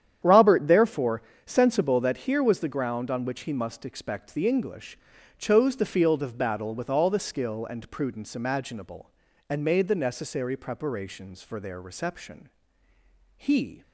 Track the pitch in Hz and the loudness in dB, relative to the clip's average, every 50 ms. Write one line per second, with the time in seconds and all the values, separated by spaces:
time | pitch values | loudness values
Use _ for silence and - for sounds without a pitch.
0 | _ _ _ _ - 175 190 220 220 208 185 - 147 147 170 202 226 - - 156 | _ _ _ _ 6 8 10 10 10 8 6 4 6 6 6 6 6 4 0 -2
1 | 131 117 113 107 - - - _ _ - - - 247 254 - - 160 139 127 123 | -2 0 -2 -4 -8 -18 -20 _ _ 0 2 4 4 4 4 2 2 2 2 2
2 | 120 127 123 - - - 269 294 277 233 190 - - 147 123 139 127 120 120 120 | 2 0 -2 -2 -4 -2 -2 2 2 2 2 2 -2 -4 -4 -4 -4 -2 -4 -4
3 | 123 123 127 127 123 127 123 - - 165 147 127 117 117 - - - 131 - - | -4 -4 -4 -4 -4 -6 -8 -8 -8 -6 -4 -4 -4 -6 -6 -10 -14 -12 -12 -10
4 | - - 107 98 _ - - 147 170 226 262 262 165 104 - 92 - - - _ | -8 -8 -8 -8 _ -8 -6 -2 0 0 0 0 -4 -6 -10 -14 -18 -20 -20 _
5 | _ _ _ - - _ _ _ - - 214 220 254 269 262 - 208 - - 185 | _ _ _ -20 -20 _ _ _ 0 4 4 6 6 4 0 -2 -4 0 2 2
6 | 165 165 160 135 143 123 117 120 127 117 107 104 107 110 113 117 120 - 135 147 | 4 4 2 0 -2 -8 -4 -4 -2 -2 -2 -4 -4 -6 -6 -8 -6 -2 0 0
7 | 165 185 202 208 - - - 147 123 113 107 113 113 - 120 117 104 - - - | 2 2 0 -2 -4 -6 -6 -4 -4 -4 -4 -6 -8 -8 -8 -12 -12 -14 -6 -4
8 | 147 127 - 110 104 - - 120 117 127 135 139 131 - 123 104 87 - 87 80 | -4 -4 -4 -8 -12 -10 -8 -6 -4 -2 -4 -4 -4 -8 -12 -12 -12 -14 -16 -16
9 | - _ _ _ _ _ _ _ _ _ 143 147 147 156 170 185 190 180 208 180 | -16 _ _ _ _ _ _ _ _ _ -4 -2 0 2 2 2 2 0 0 0
10 | 135 123 120 - 151 - - 143 127 123 135 - - - 120 - 151 147 123 104 | 0 -2 -4 -6 -12 -8 -6 -6 -4 -4 -6 -6 -8 -10 -10 -6 -6 -6 -6 -6
11 | 98 92 - - 95 95 92 - - _ 117 107 95 98 90 90 90 92 - - | -8 -10 -12 -16 -16 -16 -16 -18 -14 _ -12 -10 -10 -10 -12 -12 -12 -14 -12 -8
12 | 170 175 175 - - - - - 160 131 _ _ _ _ _ _ _ _ _ _ | -8 -8 -8 -10 -18 -18 -18 -20 -20 -20 _ _ _ _ _ _ _ _ _ _
13 | _ _ _ _ _ _ _ _ - - 294 254 139 90 - - _ _ | _ _ _ _ _ _ _ _ -2 0 0 0 0 -4 -10 -20 _ _